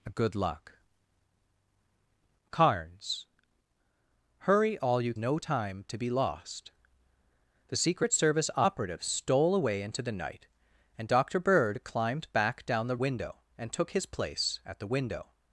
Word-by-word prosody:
Good 110 +1 0
luck. 95 -3 -4 1.8
Carnes: 85 +4 +1 1.1
hurry 210 +2 +4
all 125 -1 +2
you 120 -1 -1
no 125 +7 0
time 105 - -3
to - - -8
be 120 -1 -3
lost." 130 +2 -3 1.0
The - - -5
secret 185 +8 +2
service 155 -1 +4
operative 100 - +1
stole 135 - +3
away 100 - +1
into 110 +6 -5
the 120 -1 -5
night 95 -5 -8 0.5
and 110 -1 -8
Doctor 130 +10 +3
Bird 180 - +3
climbed 120 +6 -2
back 105 - +1
down 115 +1 -1
the 125 -1 -2
window 130 -2 -3
and 115 -2 -9
took 170 -2 -2
his 195 -2 -1
place - - -2
at - - -12
the 100 - -9
window. 130 -1 -3
125 Hz, 135 wpm, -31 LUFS, 110-160 Hz, 1.8 s, hurry